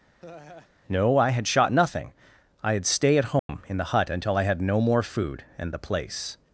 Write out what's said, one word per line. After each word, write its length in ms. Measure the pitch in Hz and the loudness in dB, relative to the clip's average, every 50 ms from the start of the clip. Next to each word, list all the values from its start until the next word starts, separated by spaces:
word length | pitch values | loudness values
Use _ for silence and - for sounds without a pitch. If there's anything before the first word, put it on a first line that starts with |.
| _ _ _ _ - 170 170 160 147 151 180 165 - _ _ _ _ - | _ _ _ _ -20 -18 -18 -18 -20 -20 -20 -20 -20 _ _ _ _ -4
No, 280 | 95 92 101 117 135 | 0 2 2 4 4
I 140 | 139 117 120 | 4 4 2
had 160 | 120 120 107 | 2 0 -2
shot 260 | - - 135 120 - 113 | 0 2 2 2 4 4
nothing; 400 | 156 175 - - - - 60 - _ _ - _ _ _ _ _ _ - | 2 2 2 -2 -8 -10 -10 -18 _ _ -20 _ _ _ _ _ _ -2
I 100 | 110 110 | 0 0
had 120 | 101 87 | 0 0
stay 320 | - - - 143 139 147 | -2 -2 2 4 4 4
at 80 | 147 127 | 4 2
home 360 | 110 - 117 _ - 73 - - | 2 0 -2 _ -2 -12 -12 -8
in 100 | - 98 | -6 -4
the 80 | 92 85 | -4 -2
hut 240 | - - 113 92 - | 2 2 2 2 2
until 280 | 85 90 - 107 95 | -2 -2 0 0 2
I 60 | 98 98 | 2 2
had 180 | 101 95 85 | 2 0 0
no 200 | 95 95 101 110 | 0 0 2 2
more 220 | 113 117 117 117 110 | 2 4 2 2 0
food 400 | - - - 95 76 65 - - - - | 0 -4 -4 -4 -4 -6 -10 -14 -18 -12
and 160 | - 87 85 82 | -8 -6 -6 -6
the 60 | 80 | -8
place. 580 | - - 95 85 65 - - - - - - _ _ _ | -4 -4 -4 -4 -4 -6 -10 -12 -12 -12 -14 _ _ _